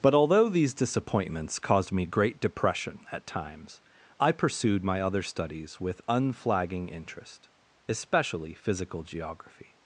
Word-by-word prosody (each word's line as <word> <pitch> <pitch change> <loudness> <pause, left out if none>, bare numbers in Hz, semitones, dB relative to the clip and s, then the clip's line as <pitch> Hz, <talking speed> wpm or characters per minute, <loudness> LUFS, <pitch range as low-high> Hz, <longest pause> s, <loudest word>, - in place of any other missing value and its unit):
But 135 +1 +7
although 190 +10 +7
these 160 - +3
disappointments 100 - -2
caused 95 -2 +2
me 95 -2 0
great 85 - +1
depression - - -1
at - - -9
times, - - -10 0.4
I - - +6
pursued 100 -4 +1
my 95 0 0
other 95 +1 0
studies 80 -2 -7
with 90 0 -5
unflagging 95 -8 0
interest, 80 -1 -14 0.4
especially 80 0 0
physical 90 -5 -4
geography. 80 -1 -12
95 Hz, 130 wpm, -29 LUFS, 85-120 Hz, 0.4 s, But